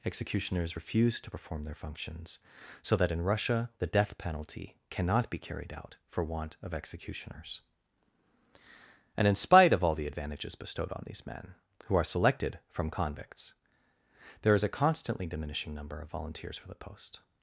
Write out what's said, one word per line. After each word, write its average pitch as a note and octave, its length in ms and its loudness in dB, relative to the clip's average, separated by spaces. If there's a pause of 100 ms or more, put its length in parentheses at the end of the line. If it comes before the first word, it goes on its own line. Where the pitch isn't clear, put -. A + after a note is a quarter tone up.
Executioners F#2 760 0
refuse A#2 440 2
to - 100 -12
perform D#2 360 -8
their D#2 100 -6
functions, D#2+ 640 -8 (440)
so - 140 4
that F2+ 160 4
in E2 100 0
Russia A2+ 560 2
the F2+ 80 0
death - 320 2
penalty D#2+ 580 -8 (140)
cannot F#2+ 400 0
be E2+ 80 -4
carried D#2+ 340 -8
out - 240 -14 (120)
for F2 160 -2
want D#2+ 380 -4
of F2 120 -6
executioners. - 880 -10 (1500)
And G#2 120 6
in G2+ 80 6
spite F#3 360 8
of F2 120 4
all E2 100 4
the D2+ 140 -2
advantages D2 480 -6
bestowed - 360 -6
on - 140 -8
these - 200 -8
men, - 280 -12 (320)
who G2 80 0
are E2+ 100 6
selected F#2 540 2 (100)
from D#2+ 220 -2
convicts, - 640 -6 (880)
there G#2+ 140 8
is G2 80 6
a G#2 40 2
constantly C#3 600 0
diminishing D#2 460 -6
number D2+ 260 -8
of D#2 100 -12
volunteers D#2 480 -8
for - 100 -16
the F#2+ 80 -12
post. - 440 -14 (220)